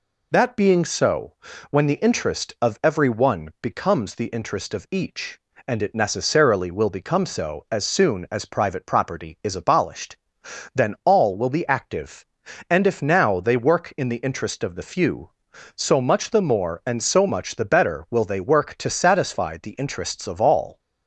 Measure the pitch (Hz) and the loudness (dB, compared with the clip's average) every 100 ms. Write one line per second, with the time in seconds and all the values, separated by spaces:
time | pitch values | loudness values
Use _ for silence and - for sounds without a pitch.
0 | _ _ _ 170 247 - 196 175 165 - | _ _ _ 2 2 4 4 4 2 2
1 | 120 76 57 _ - - - 143 147 143 | 2 2 -6 _ -20 -20 0 2 2 2
2 | 220 233 - - - - 120 107 156 156 | 2 2 -2 -4 -10 -2 -2 2 0 4
3 | 139 110 135 92 78 _ 95 - 185 190 | 2 4 2 2 -8 _ -10 -4 0 0
4 | 98 - 117 117 - 98 - 101 - 190 | -2 -6 -6 -6 -6 -8 -6 -10 -6 -6
5 | 143 - - - _ - - 113 101 110 | -6 -8 -12 -14 _ -16 -6 -4 -4 -2
6 | 107 101 - 156 143 101 90 90 107 92 | -2 -2 0 4 4 4 -2 0 -2 -2
7 | - 180 175 - 80 76 _ 110 - - | -2 -2 -2 -4 -6 -8 _ -4 -2 2
8 | 185 95 87 107 - - 101 87 - 113 | 2 2 -6 -8 -6 -2 -2 -2 0 0
9 | 95 85 82 78 107 95 101 156 87 - | 0 -8 -12 -8 -6 -2 2 2 0 -8
10 | - - _ _ - - - - 107 - | -16 -18 _ _ -18 -18 -6 0 0 2
11 | - 190 110 95 127 151 175 131 _ 87 | 2 4 4 0 -2 -2 -2 -2 _ -8
12 | 78 - _ _ - - - 175 196 - | -8 -16 _ _ -20 -20 0 2 2 0
13 | 143 180 123 92 92 123 123 170 - - | 0 2 4 2 2 2 2 0 -2 -6
14 | 127 117 135 - 110 - 101 90 - - | -4 -2 -4 -4 -6 -4 -6 -6 -8 0
15 | 151 65 73 _ _ - - - - 147 | 0 0 -10 _ _ -20 -20 -10 2 2
16 | 127 196 - 220 170 110 87 85 - 120 | 4 0 2 0 2 2 0 -4 -4 -4
17 | - 185 196 98 - - 110 165 127 73 | 2 2 2 -2 -6 -8 2 2 2 -4
18 | 85 117 101 98 95 151 147 - 117 - | -4 -2 0 -4 2 0 0 -8 -6 2
19 | 180 190 - - 85 82 107 - 139 - | 2 4 0 -4 -6 -6 -12 -8 -8 -6
20 | 87 - - 85 127 120 - - _ _ | -8 -8 -10 0 2 2 -2 -14 _ _